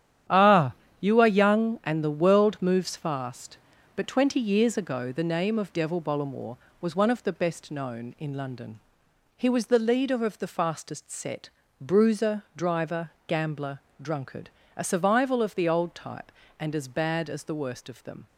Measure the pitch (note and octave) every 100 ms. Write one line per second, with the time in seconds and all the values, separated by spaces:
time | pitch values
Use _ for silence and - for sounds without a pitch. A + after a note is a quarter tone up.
0 | _ _ - F3+ G#3 G3 C3 - _ _
1 | F#3+ A3+ A3+ G3 G3+ G#3+ A3+ A3+ - D#3+
2 | D3+ D3 F3 G3+ G#3 G#3 F3+ F#3 E3+ -
3 | E3+ C#3 B2 - - - _ _ _ -
4 | G3 - C#4 C#4 A3 G3+ A#3 A3 E3+ B2+
5 | B2 C3 E3 E3 G3 A3 G3 E3+ D#3 F3
6 | D#3 D3 C#3+ B2 A2+ B2 _ _ F3 E3
7 | G#3+ A#3+ - E3+ E3+ - - D3 C3 A#2
8 | A#2+ - D3 C#3 C3+ A#2+ A2+ A2 _ _
9 | _ _ _ _ B3 B3 G#3+ A#3+ A3 B3+
10 | C4+ B3+ A3+ - F#3+ - E3 D3+ - D3
11 | _ - C3+ B2 - _ _ _ C3 F#3+
12 | A3+ G#3 A3 G#3 _ D3+ F3 E3 D#3+ E3+
13 | E3 _ - D#3+ D#3+ D3 C#3+ C#3 _ _
14 | C#3 D3 C3 - - _ _ - - F#3
15 | G3 A#3 C4 B3+ G#3+ - E3+ E3 F3 -
16 | B2+ A2 - _ - _ D#3 D3+ C3 C#3+
17 | D#3+ E3 D#3 D3 - D3+ C3 A#2+ - A#2
18 | - - A2+